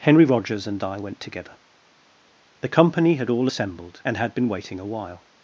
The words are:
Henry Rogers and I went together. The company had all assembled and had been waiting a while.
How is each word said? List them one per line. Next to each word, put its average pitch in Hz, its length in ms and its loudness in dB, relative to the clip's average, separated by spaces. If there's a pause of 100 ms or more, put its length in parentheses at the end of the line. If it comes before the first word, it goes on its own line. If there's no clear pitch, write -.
Henry 156 240 8
Rogers 113 400 -2
and 101 180 -6
I 98 140 -6
went 101 220 -10
together. - 320 -14 (1080)
The 139 80 -6
company 165 480 4
had 123 120 -4
all 120 180 0
assembled 90 600 -6
and 117 140 -4
had 110 180 -4
been 123 140 0
waiting 92 320 -8
a 98 60 -12
while. 98 380 -10 (180)